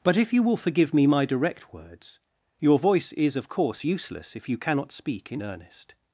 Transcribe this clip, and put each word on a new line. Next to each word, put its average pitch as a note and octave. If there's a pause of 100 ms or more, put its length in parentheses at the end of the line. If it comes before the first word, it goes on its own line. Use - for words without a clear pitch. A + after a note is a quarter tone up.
But F3+
if A#3
you A#3+
will A3+
forgive D#3+
me C#3+
my C#3+
direct C3+
words E2+ (400)
your D3
voice F3
is, D3
of B2+
course, C#3+
useless B2+
if A2+
you A#2
cannot C#3
speak -
in B2+
earnest." F#2 (200)